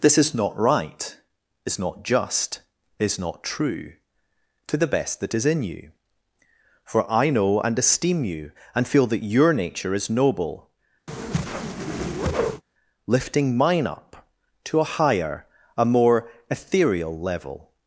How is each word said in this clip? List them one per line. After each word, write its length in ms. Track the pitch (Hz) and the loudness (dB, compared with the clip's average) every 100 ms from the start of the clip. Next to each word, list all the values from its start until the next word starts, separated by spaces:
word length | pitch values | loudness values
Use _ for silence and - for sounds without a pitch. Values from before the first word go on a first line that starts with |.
This 160 | 151 160 | 6 6
is 160 | 147 | 4
not 240 | 117 101 - | 0 -2 0
right, 580 | 113 143 78 - - - _ _ _ _ | 2 2 -2 -10 -12 -12 _ _ _ _
is 140 | - - | -8 -4
not 240 | 90 - | -6 -8
just, 580 | - 120 - - - - _ _ _ _ | 0 0 0 -4 -4 -8 _ _ _ _
is 220 | 104 - | -4 -2
not 240 | 87 - | -6 -8
true 500 | - - 151 90 76 - _ _ _ _ _ _ | -10 -4 -4 -4 -12 -20 _ _ _ _ _ _
to 100 | - | -6
the 120 | 151 156 | -2 0
best 320 | 90 - - | 0 -4 -6
that 160 | 101 | -4
is 100 | 113 | -2
in 160 | 135 160 | 0 0
you; 300 | 101 82 78 _ _ _ _ _ _ _ _ _ | -4 -8 -16 _ _ _ _ _ _ _ _ _
For 220 | - 113 101 | -2 -2 2
I 220 | 113 147 | 2 2
know 320 | 127 98 101 | 2 2 2
and 160 | 117 113 | 0 0
esteem 460 | 117 - 175 175 | 0 0 0 -2
you, 280 | 110 78 76 _ - | -4 -6 -10 _ -6
and 140 | 120 123 | -2 4
feel 180 | 190 120 | 4 4
that 160 | 107 | 0
your 300 | 104 113 165 | 0 4 4
nature 400 | 139 85 - 95 | 2 -4 -6 -4
is 160 | 101 - | -4 -2
noble, 600 | 113 139 90 80 - _ _ _ _ - - - - - - - - - - - - - - - - _ _ _ _ - | 2 2 0 -6 -8 _ _ _ _ -16 -12 -6 -6 -4 -8 -10 -10 -8 -8 -6 -4 -2 0 -2 -4 _ _ _ _ 0
Lifting 500 | 127 - 147 139 120 | 0 2 0 2 2
mine 300 | 151 180 107 | 2 2 -2
up 400 | 76 _ - _ _ _ _ | -6 _ -20 _ _ _ _
to 160 | - 156 | -2 0
a 100 | 151 | 0
higher, 560 | - 151 104 78 76 _ _ _ - | 2 2 2 0 -6 _ _ _ 0
a 80 | 117 | 2
more 420 | 123 120 117 113 - _ | 6 6 4 2 -20 _
ethereal 680 | 139 - 190 156 90 80 80 | -8 -2 2 2 2 -4 -4
level. 540 | 90 87 67 71 - _ | -4 -4 -8 -14 -16 _